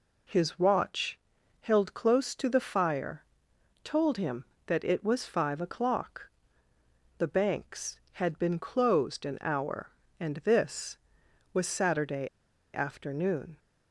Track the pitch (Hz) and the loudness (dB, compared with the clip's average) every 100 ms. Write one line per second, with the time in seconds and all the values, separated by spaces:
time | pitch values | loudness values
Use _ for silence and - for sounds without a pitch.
0 | _ _ - 185 160 - 185 196 - - | _ _ 0 0 0 2 2 4 0 -4
1 | - - _ _ _ _ - 214 196 - | -6 -6 _ _ _ _ 4 4 4 0
2 | 226 254 262 - 254 254 - 196 175 139 | 4 4 2 -4 2 2 2 0 2 0
3 | - 156 _ _ _ _ _ _ - 311 | -4 -10 _ _ _ _ _ _ -2 2
4 | 320 226 165 123 - _ - 165 - 180 | 2 0 -2 -4 -10 _ -2 -2 2 0
5 | 202 247 - 175 147 143 175 - 247 233 | 2 -2 -2 -2 0 -2 -6 -2 0 0
6 | - - - _ _ _ _ _ _ _ | -4 -14 -20 _ _ _ _ _ _ _
7 | _ _ 160 185 202 147 - - - - | _ _ 0 2 2 0 -6 -12 -12 -14
8 | _ - 175 151 175 170 - 262 247 175 | _ -2 -2 0 -2 -2 -2 0 4 4
9 | 123 - 143 139 - 143 143 - - _ | 2 -4 -8 -6 -2 -2 -2 -6 -10 _
10 | _ _ 165 147 - 226 - - - - | _ _ -6 -2 2 2 2 -6 -12 -16
11 | _ _ _ _ _ 185 180 - 185 151 | _ _ _ _ _ -2 -2 0 0 0
12 | 143 139 135 _ _ _ _ - 143 - | -2 -4 -6 _ _ _ _ -4 -4 -4
13 | 147 143 185 156 170 151 _ _ _ | -8 -2 0 -2 -6 -18 _ _ _